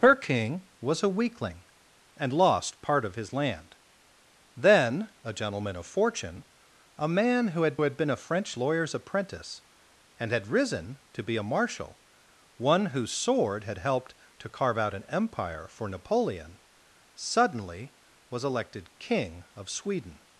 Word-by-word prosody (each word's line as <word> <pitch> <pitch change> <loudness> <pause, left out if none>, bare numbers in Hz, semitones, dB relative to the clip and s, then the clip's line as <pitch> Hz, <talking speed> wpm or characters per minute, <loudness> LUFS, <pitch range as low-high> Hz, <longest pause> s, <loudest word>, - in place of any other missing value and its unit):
Her 265 +3 +12
king 145 - -1 0.2
was 155 - 0
a 205 - +6
weakling, 200 - -2 0.5
and 140 -4 -2
lost 185 +5 +4
part 145 -5 +2
of 100 - -6
his 110 +1 -8
land. 130 - -3 0.8
Then 200 - +6
a 115 - -6
gentleman 105 -2 -4
of 85 - -10
fortune, 230 +4 -1 0.5
a 150 - -1
man 230 +7 +3
who 170 -2 -2
had 155 -2 +2
had 145 -2 +1
been 160 -3 +1
a 125 - -3
French 185 +5 -1
lawyer's 155 +5 0
apprentice, 195 0 -5 0.6
and - - -4
had - - 0
risen 145 - 0 0.2
to - - -6
be 115 -1 -2
a 105 -1 -3
marshal, - - -1 0.6
one 170 - +4
whose 125 -6 -2
sword 230 - +1
had 105 -3 -7
helped 130 0 -1 0.3
to - - -11
carve 125 -4 +1
out 105 -2 +1
an 95 +3 -9
empire 195 +9 -3
for - - -8
Napoleon, 235 +3 -2 0.6
suddenly 120 - 0 0.3
was 125 +1 -6
elected 125 -6 -4
King 85 +2 -2
of 95 -2 -11
Sweden. 175 - -5
140 Hz, 150 wpm, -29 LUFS, -, 0.8 s, Her